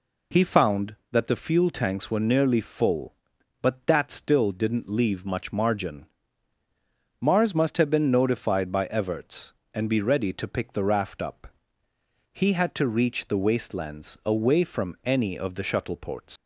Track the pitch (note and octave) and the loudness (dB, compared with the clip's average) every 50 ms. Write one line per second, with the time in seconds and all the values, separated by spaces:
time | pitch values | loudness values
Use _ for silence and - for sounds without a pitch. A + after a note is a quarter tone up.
0 | _ _ _ _ _ _ - F3 F#3 - - E3 C3+ A2 G2+ G2 G2+ G2+ G#2 _ | _ _ _ _ _ _ 2 2 2 6 6 6 6 6 2 0 -2 -6 -8 _
1 | _ _ - A#2 A#2+ - B2 - - - D#3+ E3+ F3+ F3 - - B2 F#2+ F#2+ F#2+ | _ _ 0 0 0 0 -4 -4 -2 0 2 2 2 0 0 -2 -2 -2 -2 -4
2 | - - A2+ G#2+ A2 A2+ B2 C3+ C#3 C3 A#2+ A2+ G2+ - - - A#2+ G2+ F2 D2+ | -4 -4 -2 -2 2 2 2 2 4 4 2 0 0 -4 -2 0 2 2 2 0
3 | C2 - _ _ _ _ _ _ _ _ _ _ - C3 B2+ - _ - D#3+ D3+ | -4 -12 _ _ _ _ _ _ _ _ _ _ -2 -2 -2 0 _ 2 2 2
4 | C#3 - - - _ - D3 C#3 A#2 G2+ F#2 F#2 A2 A2 A#2 A#2 - - G#2 A2+ | 2 -2 -8 -10 _ 2 2 4 4 0 0 0 -2 0 0 -4 -4 -4 -2 0
5 | A#2+ A2 G2 F2+ F2+ G2 F#2 F#2 - - - G2+ A2 A#2 A2+ G2+ F#2 E2+ D2+ C#2+ | 0 0 0 -4 -4 -4 -4 -4 -4 -6 -4 0 0 0 0 -2 -6 -8 -8 -12
6 | C#2 _ _ _ _ _ _ _ _ _ _ _ _ _ _ _ _ _ _ _ | -18 _ _ _ _ _ _ _ _ _ _ _ _ _ _ _ _ _ _ _
7 | _ _ _ _ A#2+ C#3 F3 G#3 A3+ G#3+ F3 D#3+ D#3+ D3 - - D#3+ C#3+ D3 D3+ | _ _ _ _ 0 2 4 4 2 2 2 0 0 0 2 0 2 2 2 2
8 | D#3 C#3 B2 B2 C3 B2+ B2+ - - A2 G2 F#2+ F#2+ F2+ F#2+ F#2+ G2 - - A2 | 2 4 4 4 4 2 0 -2 0 0 0 0 0 0 -2 -2 -2 0 -2 -4
9 | G2 F#2 E2+ D2 - _ - - - - _ _ _ _ - G#2+ A2 G#2+ A2 G#2+ | -2 -2 -6 -6 -8 _ -16 -18 -18 -18 _ _ _ _ -6 -4 -2 0 0 0
10 | G2+ A2+ C#3 C#3+ A2+ F#2+ F2+ - - G2 - B2+ A2+ - - G#2 F#2+ G2+ G#2 G2+ | 2 0 0 0 0 -4 -4 -4 -8 -6 -4 -6 -6 -4 -4 -2 0 0 0 0
11 | G2 - - - E2+ D2 - _ - - _ _ _ _ _ _ _ _ _ _ | -2 -4 -8 -10 -10 -10 -10 _ -20 -20 _ _ _ _ _ _ _ _ _ _
12 | _ _ _ _ _ _ _ - F#3 G3+ F#3+ F3 F3+ E3+ _ - D3 B2 G#2+ A2+ | _ _ _ _ _ _ _ 0 0 2 2 2 0 -2 _ -2 -2 0 2 2
13 | B2 B2 - - - _ G#2 G2 F#2+ G#2 A2+ A#2 - - - F2+ D#2 D2+ D2 D2+ | 0 0 -2 -6 -4 _ -2 0 2 2 0 0 -2 -6 -6 -6 -6 -6 -8 -8
14 | D2+ - - - _ G#2+ A2 A2 A2 B2 D3 E3+ F3 - - - G2 F2+ E2 _ | -8 -10 -10 -6 _ -2 0 2 2 2 2 2 0 -2 -4 -4 -4 -4 -6 _
15 | _ B2 C3+ C3 A#2 G2 F2+ C2 E2+ F#2+ F#2 F#2+ F#2+ - - G2+ - - F2 - | _ -2 0 0 0 -2 -4 -4 -6 -6 -6 -6 -6 -2 -2 -2 -2 -4 -8 -8
16 | - D#2+ C2+ B1 _ - - - _ | -6 -10 -10 -10 _ -12 -12 -12 _